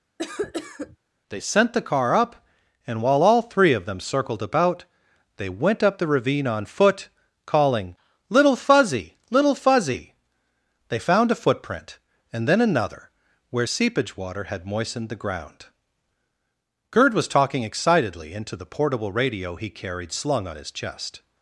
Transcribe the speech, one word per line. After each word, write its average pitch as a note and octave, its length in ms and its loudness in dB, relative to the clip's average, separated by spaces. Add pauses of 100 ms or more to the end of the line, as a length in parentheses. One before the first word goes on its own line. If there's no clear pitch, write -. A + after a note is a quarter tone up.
(1300)
They G2+ 100 -8
sent A3 340 0
the A#3 80 -2
car C3+ 340 0
up, A#3 200 0 (500)
and A2+ 160 -4
while C#3 220 2
all A3+ 180 6
three F#3+ 320 2
of G2 120 -2
them F#2 140 -8
circled B2+ 440 -4
about, F3 420 -2 (520)
they G2 120 -6
went C#3+ 320 -2
up G3 160 2
the F3 100 -2
ravine C#3 380 0
on G#2+ 220 -2
foot, G3 420 2 (380)
calling: B2 480 0 (340)
"Little C#4 260 4
Fuzzy! E3+ 600 2 (140)
Little C#4 240 4
Fuzzy!" D3+ 580 0 (760)
They A#2 100 -4
found A3 320 2
a - 100 -2
footprint, - 560 -2 (340)
and A#2 160 -4
then F#3+ 140 4
another, D3+ 480 0 (400)
where A#2+ 180 -2
seepage A3+ 520 -2
water F#2+ 280 -8
had F#2 220 -8
moistened A2 420 -6
the A2 140 -10
ground. F2+ 440 -8 (1200)
Gerd B3+ 220 4
was F3 140 0
talking C#3 360 0
excitedly G2+ 720 -2
into G#2+ 240 -10
the F#2 100 -14
portable B2 460 -4
radio G2+ 420 -4
he - 140 -10
carried F2+ 440 -10
slung C3 320 -4
on D#2+ 120 -12
his C#2+ 140 -14
chest. - 520 -12 (180)